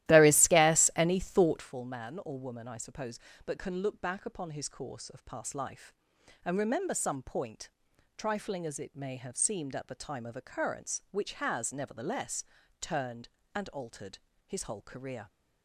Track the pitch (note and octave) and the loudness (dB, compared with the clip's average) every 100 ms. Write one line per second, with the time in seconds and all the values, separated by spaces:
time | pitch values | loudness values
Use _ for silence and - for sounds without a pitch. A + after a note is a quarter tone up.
0 | - D#3 D3+ D3+ - E3+ D#3 D#3+ - - | 10 12 12 10 8 8 8 6 4 4
1 | E3 F#3 - - E3 - - C3 B2 B2+ | 2 2 2 4 6 4 -6 -12 -10 -10
2 | A2+ B2+ - C3+ C3 A#2 A#2 A2+ - D3 | -10 -10 -10 -10 -10 -10 -12 -12 -12 -10
3 | B2 A#2+ - - - - G3 F3+ G#3 - | -10 -10 -20 -14 -8 -6 -4 -2 -2 -2
4 | F3+ F#3+ - - F3 D3 - - B2 A#2+ | -6 -6 -8 -8 -8 -8 -10 -10 -10 -10
5 | - - - A#2+ - C#3+ B2 - - _ | -14 -16 -14 -10 -8 -6 -8 -8 -20 _
6 | _ _ - - F3 F#3 A3 D4+ F#4 A3+ | _ _ -20 -10 -4 0 0 0 -2 -2
7 | G3 C#3 - F#3 B2 G#2+ - _ _ _ | -2 -4 -6 -6 -6 -10 -20 _ _ _
8 | _ - G#3+ G#3+ - F#3 D#3+ C#3+ C#3+ C#3 | _ -6 -4 -4 -4 -4 -4 -6 -10 -8
9 | C3+ B2+ B2 - - G3+ C#3 B2+ - B2+ | -8 -8 -8 -2 0 0 -4 -6 -8 -12
10 | - C3+ A#2 B2 - - C#4 A#2 - - | -8 -8 -8 -10 -10 -2 -2 -2 -6 -10
11 | _ G3 - - C#4 C#3+ A2+ C3+ C3 - | _ -4 -4 -4 -4 -2 -4 -6 -8 -6
12 | C#3 B3+ A2+ - - - _ _ - D#3 | -6 -4 -6 -8 -10 -20 _ _ -4 -4
13 | B2+ A#2 A#2+ _ _ G#3 G3 C#3+ A#2 - | -4 -8 -16 _ _ -8 -6 -10 -10 -12
14 | G2 - _ _ _ F#3+ - G#2 - B2+ | -16 -16 _ _ _ -10 -8 -10 -10 -12
15 | C3+ B2 G2+ _ _ _ | -10 -10 -12 _ _ _